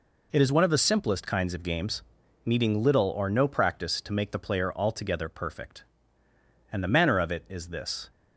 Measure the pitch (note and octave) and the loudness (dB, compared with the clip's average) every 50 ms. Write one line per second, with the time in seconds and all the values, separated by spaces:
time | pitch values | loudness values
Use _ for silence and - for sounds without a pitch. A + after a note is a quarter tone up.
0 | _ _ _ _ _ _ - D3 C#3 B2+ C#3 D#3+ F3+ F3 D#3 - - - G#3+ G#3+ | _ _ _ _ _ _ 2 2 4 4 4 4 4 4 2 0 2 2 0 0
1 | - A#2 G2 - - - - F#2+ F#2 F2+ F2 E2+ E2+ F2 E2+ E2 E2+ G#2+ - - | 0 0 -2 -2 -2 -2 -2 0 0 0 -4 -4 -4 -4 -2 -2 -2 -4 -6 -8
2 | - - _ _ _ _ _ _ _ A#2+ A#2 A#2+ A#2+ A2 G#2+ G#2+ A2+ C#3 C#3 B2+ | -12 -20 _ _ _ _ _ _ _ -2 0 2 2 2 0 2 2 4 4 4
3 | G2+ F#2+ - G2+ G2+ G2 G#2 A#2+ C#3 C#3+ - - G#2+ F2+ - _ F2+ D#2+ - - | 2 2 0 -2 -2 0 2 2 2 2 2 2 0 0 0 _ -6 -6 -6 -8
4 | _ - G2+ G#2 G#2 - - G2+ - - G#2 F#2 F#2 F#2 - - G2 G#2+ A2+ - | _ -4 -2 -2 -2 -2 -4 -8 -4 -2 -2 0 0 -2 -2 -2 -2 -2 -2 -4
5 | G#2+ F#2+ F2 D#2+ E2 D#2 _ - - D2+ - - B1+ - _ - - _ _ _ | -4 -4 -4 -4 -4 -8 _ -8 -8 -8 -8 -10 -14 -14 _ -20 -20 _ _ _
6 | _ _ _ _ _ _ _ _ _ _ _ _ _ _ - G2 F#2 F2+ A2+ D#3+ | _ _ _ _ _ _ _ _ _ _ _ _ _ _ -6 -4 0 2 4 4
7 | F3 D#3 A2 F#2+ E2+ E2 F2 D#2+ - - F#2+ F2+ E2+ F2+ E2+ D#2 - - - - | 4 4 4 2 2 0 -2 -6 -6 -10 -10 -10 -10 -8 -10 -8 -8 -8 -10 -10
8 | - - _ _ _ _ _ | -12 -18 _ _ _ _ _